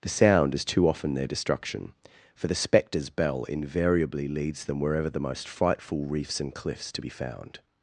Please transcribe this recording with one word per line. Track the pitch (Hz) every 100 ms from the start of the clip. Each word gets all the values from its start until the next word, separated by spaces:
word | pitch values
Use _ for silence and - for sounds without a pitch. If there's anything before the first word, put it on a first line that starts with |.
The | 92
sound | - 107 95 69
is | 71
too | - - 85
often | 76 76
their | 67 67
destruction, | 73 - 71 - - 50 _ - - _
for | _ 82
the |
spectres' | 90 - - - 80 69
bell | - 78 65
invariably | 58 76 73 82 87 87 76 71 71
leads | 73 76 71
them | - 71
wherever | 73 78 78
the | 73
most | 69 67 -
frightful | - 90 - - 76
reefs | 71 76 71 -
and | 69
cliffs | - - - -
to | -
be | 65
found. | - 64 50 50 - _ _